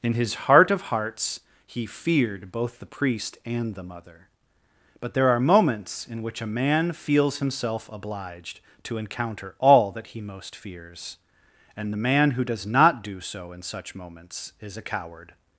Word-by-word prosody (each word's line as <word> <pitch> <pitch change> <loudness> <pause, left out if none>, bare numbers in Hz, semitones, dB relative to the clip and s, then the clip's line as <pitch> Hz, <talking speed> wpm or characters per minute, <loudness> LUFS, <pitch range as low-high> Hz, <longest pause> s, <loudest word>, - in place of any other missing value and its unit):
In 115 -1 0
his 115 -2 -1
heart 165 +8 +7
of 195 -1 0
hearts 110 - -3 0.2
he 120 -1 -7
feared 110 - -1
both 120 +2 -5
the - - -15
priest 125 -7 -3
and 115 -2 -4
the 95 - -12
mother. 85 -1 -17 0.7
But 120 - -8
there 130 -1 +4
are 120 -1 +4
moments 130 - +3
in 115 -1 -8
which 115 +1 -7
a 115 - -6
man 145 +9 +1
feels 145 -2 +1
himself 130 -5 -4
obliged 100 -5 -11 0.2
to 115 - -6
encounter 110 -3 -7
all 130 -7 +7
that 115 +1 -12
he 115 - -12
most 100 -2 -12
fears; 85 -4 -13 0.6
and 105 -1 -5
the 105 - -5
man 140 +6 +3
who 125 -1 -2
does 115 -5 -5
not 130 +3 +5
do 100 -2 -10
so 90 -1 -10
in 90 0 -15
such 90 +1 -9
moments 85 -2 -12
is 105 0 -12
a - - -9
coward. 85 -5 -9
115 Hz, 175 wpm, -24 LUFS, 95-130 Hz, 0.7 s, heart